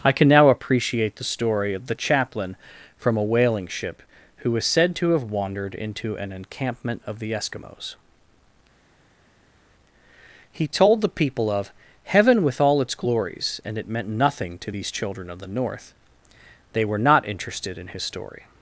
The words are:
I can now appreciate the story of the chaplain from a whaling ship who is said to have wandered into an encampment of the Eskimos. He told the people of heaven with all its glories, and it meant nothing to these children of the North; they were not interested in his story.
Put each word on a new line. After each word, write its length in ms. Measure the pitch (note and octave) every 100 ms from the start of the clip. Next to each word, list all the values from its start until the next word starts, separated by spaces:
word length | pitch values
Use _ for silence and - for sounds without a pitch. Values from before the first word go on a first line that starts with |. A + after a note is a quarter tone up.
I 80 | C#3
can 160 | C3+ C#3+
now 220 | D3 D3
appreciate 680 | B2 - B2+ - A#2 G#2+ -
the 60 |
story 500 | - - A#2 G#2 G2+
of 100 | F#2+
the 100 | B2+
chaplain 600 | A2+ - C#3+ B2+ A2 F#2+ F#2 - - - _
from 200 | B2 A2
a 60 |
whaling 440 | G#2 A#2 B2 G#2+ F2
ship 340 | - F#2 - _ - _ _
who 180 | B2
is 100 | A#2
said 300 | - E3 F3+
to 160 | - E3+
have 200 | E3 A2+
wandered 440 | G#2 G2 G2 G2
into 400 | - G#2+ G2+ A2
an 160 | G2 G2
encampment 720 | F#2+ F#2+ - C3 A#2+ A#2 A#2
of 140 | - A2
the 120 | A2
Eskimos. 640 | G#2+ - - - - - - _ _ _ _ _ _ _ _ _ _ _ _ _ _ _ _ _ _ _ _ _ - - - _
He 160 | - D#3
told 340 | - G3 A3
the 80 | G#3
people 420 | - C#3+ B2 A2
of 220 | G2+ G2 - - _
heaven 380 | - G3 A3+ A#3
with 180 | D3+ -
all 220 | C#3+ D3
its 120 | B2+
glories, 680 | - A#2+ A#2 F#2 - - -
and 140 | - A2
it 120 | G2
meant 180 | A2+ G2+
nothing 500 | A2 C#3 - F2+ F2
to 100 | -
these 220 | G2+ F#2
children 380 | - G#2 F#2+ F2
of 120 | F2
the 60 | F#2
North; 440 | G#2+ A#2 G#2 - _ _ _ _ - - - _
they 120 | A2
were 140 | G#2+ G#2
not 280 | C3 D3+ -
interested 500 | G2 - - G2 F2+
in 120 | F2+
his 160 | F#2+
story. 420 | - F#2 F#2+ - - _